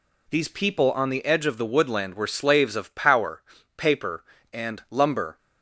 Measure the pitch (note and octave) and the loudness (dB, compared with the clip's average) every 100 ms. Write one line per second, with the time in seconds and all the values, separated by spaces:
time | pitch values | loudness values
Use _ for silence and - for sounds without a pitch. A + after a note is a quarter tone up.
0 | _ _ _ D#3 D#3 - G3+ G3 C3+ C3 | _ _ _ -4 -4 -2 -2 2 2 2
1 | C3+ C3 - D#3+ D3+ A2+ A2+ C3+ C#3+ G#2+ | -2 -2 0 0 0 -2 0 2 2 -2
2 | F#2+ F#2 G#2+ - C#3+ D3 C3 G#2 F#2+ - | -4 -6 -6 -2 4 4 4 -2 -8 0
3 | D3 B2+ F2+ D#2+ _ - _ - D#3 C#3 | 4 4 2 -8 _ -20 _ -4 0 0
4 | G2 D#2+ _ _ _ A#2 A2+ G#2+ _ A#2+ | -4 -10 _ _ _ -10 -10 -10 _ 0
5 | D3 A#2+ D#2+ - _ _ | 2 2 -6 -10 _ _